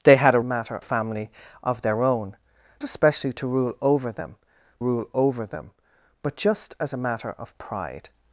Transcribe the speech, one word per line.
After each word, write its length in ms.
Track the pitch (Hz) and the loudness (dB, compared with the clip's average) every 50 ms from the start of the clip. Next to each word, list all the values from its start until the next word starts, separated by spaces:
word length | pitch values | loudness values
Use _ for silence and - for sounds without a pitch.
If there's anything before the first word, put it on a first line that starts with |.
| _ | _
They 120 | 147 139 | 8 8
had 200 | 127 139 135 123 | 8 8 4 4
a 40 | 120 117 | 4 0
matter 360 | 127 127 120 110 - 120 - | 0 -4 -4 -4 -6 -10 -12
family 500 | - - 131 113 110 113 110 107 107 - _ - - - - - - | -6 -4 -2 -2 -2 -2 -4 -6 -8 -8 _ -20 -20 -20 -20 -6 -4
of 180 | 123 123 113 | -4 -4 -2
their 220 | - 113 107 113 123 | 0 -2 0 2 2
own 320 | 131 127 117 104 95 101 _ _ _ _ _ _ _ _ _ 294 | 2 0 0 -4 -8 -12 _ _ _ _ _ _ _ _ _ -8
especially 480 | 269 - - 156 151 147 - - 135 | -8 -2 4 4 4 4 2 -4 -4
to 160 | 120 - 135 | -4 -4 -4
rule 280 | 127 127 131 127 123 - _ | -2 0 0 0 0 -2 _
over 300 | - 139 147 139 131 120 | 2 2 2 2 0 -4
them 240 | 104 - 85 - - _ _ _ _ _ _ _ _ | -8 -8 -10 -12 -12 _ _ _ _ _ _ _ _
rule 300 | _ 120 123 123 117 107 - - | _ -2 -2 0 -2 -4 -4 0
over 320 | 131 131 139 127 120 113 | 2 2 2 2 -2 -8
them, 260 | 98 - 80 64 - _ _ _ _ _ _ _ _ _ _ | -8 -10 -12 -12 -14 _ _ _ _ _ _ _ _ _ _
but 140 | - 143 - | -8 -8 -6
just 400 | - - 202 214 - - - - _ | 0 0 0 0 0 -4 -8 -6 _
as 140 | 151 143 | -6 -6
a 60 | - 123 | -4 -4
matter 360 | 127 123 117 110 - 113 - - | -4 -4 -4 -4 -6 -10 -10 -10
of 180 | - - _ | -14 -16 _
pride. 540 | _ - - - 98 87 69 65 76 - - _ _ _ _ | _ -12 -8 -8 -6 -6 -8 -10 -14 -16 -20 _ _ _ _